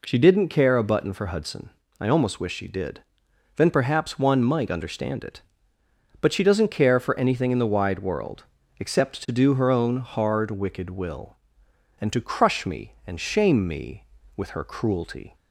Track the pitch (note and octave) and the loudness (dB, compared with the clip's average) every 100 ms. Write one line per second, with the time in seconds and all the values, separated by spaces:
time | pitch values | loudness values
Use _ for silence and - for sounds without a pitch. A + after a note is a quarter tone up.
0 | - B2 D#3+ F#3 F3+ D3+ C3 B2 G#2+ G#2+ | 0 6 6 6 0 2 4 4 2 -2
1 | G2 F#2+ G2 E2+ D#2 - - _ _ _ | -2 -6 -6 -6 -8 -14 -16 _ _ _
2 | G#2 D#3+ A2 - F2 - F2+ F#2 D#2 - | 0 2 2 -2 -8 -8 -8 -8 -8 -10
3 | _ _ _ _ _ - E3+ D#3 B2+ D#3 | _ _ _ _ _ 2 2 2 0 -2
4 | - - C3+ C3+ A#2+ D#3 G#2+ F2 D#2+ - | -4 -2 2 4 2 0 -2 -4 -6 -8
5 | C3 C#3 - - _ _ _ _ _ _ | -6 -6 -10 -16 _ _ _ _ _ _
6 | _ _ D#3 - G3 G3+ G#3+ - C3 B2+ | _ _ -2 2 4 4 2 4 4 4
7 | - - B2+ B2 B2+ B2 A2+ G2+ G2 F#2+ | 2 0 0 0 0 2 2 2 0 -2
8 | F#2+ D2+ G#1+ - - _ _ _ - - | -4 -4 -6 -12 -20 _ _ _ -2 0
9 | C3+ - - A#2+ C#3 C3 C3 B2+ A#2+ B2+ | 0 -4 -4 2 4 4 2 2 2 -2
10 | B2 - G#2+ G#2+ A2 G2+ F#2+ - F#2 F#2 | -4 -2 0 0 -2 -4 -4 -6 -10 -6
11 | F2 C#2 - _ _ _ _ _ _ _ | -8 -8 -14 _ _ _ _ _ _ _
12 | G#2+ A#2+ - - A3+ - - D2 - _ | -4 -2 -4 2 2 2 -6 -8 -12 _
13 | - E2+ - G#3 G#3 B2+ F2+ C#2+ A#1+ - | -14 -10 -4 2 4 4 2 -4 -8 -14
14 | _ - - - G2 D#2+ C#2+ - A2+ F#2 | _ -20 -16 -10 -8 -8 -10 -4 -2 -2
15 | E2 - - _ _ | -4 -12 -16 _ _